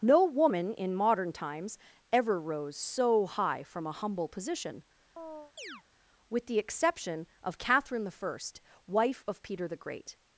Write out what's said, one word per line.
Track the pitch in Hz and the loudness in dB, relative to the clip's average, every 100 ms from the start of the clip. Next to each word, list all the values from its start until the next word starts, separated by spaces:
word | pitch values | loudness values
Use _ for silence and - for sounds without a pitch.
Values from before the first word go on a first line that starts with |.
No | 214 311 | 8 8
woman | 370 262 311 180 180 | 8 6 4 4 -2
in | 220 185 | -2 -2
modern | 185 214 214 175 | 2 4 2 0
times | - 151 151 202 - - _ _ | -4 -6 -6 -8 -12 -18 _ _
ever | 247 226 185 | 2 2 0
rose | 156 151 147 | -2 -4 -6
so | 147 - - 247 226 185 | -8 -8 0 4 4 2
high | - 185 135 | 0 0 0
from | 151 175 | -6 -6
a | 160 | -6
humble | 156 214 190 160 | -4 -4 -4 -4
position, | - 208 339 160 104 _ _ _ 339 320 311 294 - 427 240 _ _ _ _ _ | -6 -6 -6 -6 -10 _ _ _ -16 -14 -14 -16 -16 -14 -16 _ _ _ _ _
with | 240 240 | -4 0
the | 220 | -2
exception | - - 330 339 185 160 170 _ | -2 2 2 2 -6 -6 -8 _
of | 185 - | -8 -6
Catherine | - 262 - 240 202 | 2 2 2 -6 -6
I, | - 185 127 - - _ - - | -6 -6 -6 -12 -14 _ -20 -2
wife | 208 240 262 - | 2 2 -2 -8
of | 185 | -10
Peter | - 185 170 | -10 -8 -6
the | 165 | -8
Great. | 151 123 - - _ | -10 -12 -14 -20 _